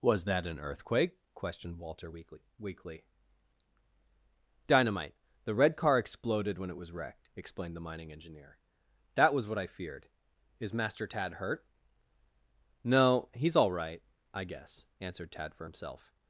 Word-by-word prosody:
"Was 105 -7 +4
that 90 -3 +1
an 80 -3 -7
earthquake?" 75 -1 0 0.2
questioned 85 -1 -8
Walter 85 0 -11
weakly 80 0 -15 0.2
weakly. 80 0 -10 1.6
"Dynamite. 100 - +4 0.3
The 110 - -3
red 150 +6 +7
car 150 -5 +6
exploded 105 -3 -2
when 95 -1 -6
it 90 - -9
was 85 -1 -12
wrecked," 85 -3 -10
explained 85 -3 -9
the 85 - -10
mining 80 -1 -10
engineer. 75 -2 -18 0.6
"That - - +8
was 125 -7 0
what 110 - -2
I - - -3
feared. - - -11 0.5
Is 110 -1 -5
Master 110 -3 -2
Tad - - -4
hurt?" - - -5 1.2
"No, 125 0 +6
he's 155 +7 +1
all 95 - +7
right, 85 -1 -5 0.3
I - - -5
guess," - - -12 0.2
answered 90 -3 -9
Tad - - -8
for - - -13
himself. - - -12
90 Hz, 145 wpm, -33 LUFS, 85-115 Hz, 1.6 s, That